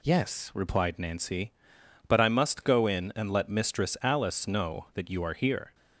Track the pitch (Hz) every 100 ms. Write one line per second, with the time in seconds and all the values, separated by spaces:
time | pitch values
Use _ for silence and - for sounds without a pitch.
0 | 143 175 - - - 98 92 98 90 85
1 | 85 85 - 90 101 _ _ - - -
2 | _ 113 113 120 147 - - 120 110 92
3 | 92 107 104 98 - 104 107 - 95 -
4 | 127 147 98 - - 104 85 78 - -
5 | 87 92 85 80 127 127 - _ _ _